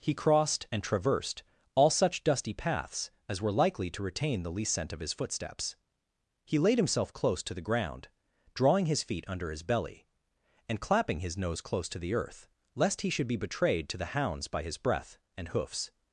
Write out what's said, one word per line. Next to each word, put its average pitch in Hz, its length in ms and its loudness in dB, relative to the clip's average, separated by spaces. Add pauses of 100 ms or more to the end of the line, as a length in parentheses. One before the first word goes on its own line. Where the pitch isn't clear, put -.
He 147 140 2
crossed 151 560 4
and 107 100 0
traversed 104 600 0 (320)
all 143 140 8
such - 340 2
dusty 131 300 2
paths - 580 -4 (160)
as 98 140 -4
were 104 100 2
likely 104 400 2
to 101 120 -6
retain 101 400 -2
the 82 80 -4
least 104 220 -2
scent 80 200 -4
of 80 80 -8
his 78 100 -4
footsteps; - 640 -6 (720)
he - 120 0
laid 202 200 4
himself 127 340 2
close 107 320 0
to - 100 -6
the 87 140 -6
ground, 95 400 -2 (480)
drawing 170 300 6
his 151 180 0
feet 85 240 -4
under 90 240 -4
his 78 120 -8
belly, 98 440 -2 (640)
and 113 100 -2
clapping 190 400 0
his 90 180 -4
nose 87 240 -2
close - 280 -4
to 95 100 -8
the 85 160 -2
earth, - 320 -4 (280)
lest 175 260 0
he 196 80 -2
should 147 180 -2
be 120 80 0
betrayed 98 540 0
to - 80 -8
the 87 180 -6
hounds 98 320 -2
by 76 160 -4
his 80 140 -6
breath 90 400 -2 (180)
and 92 140 -8
hoofs. - 420 -4 (220)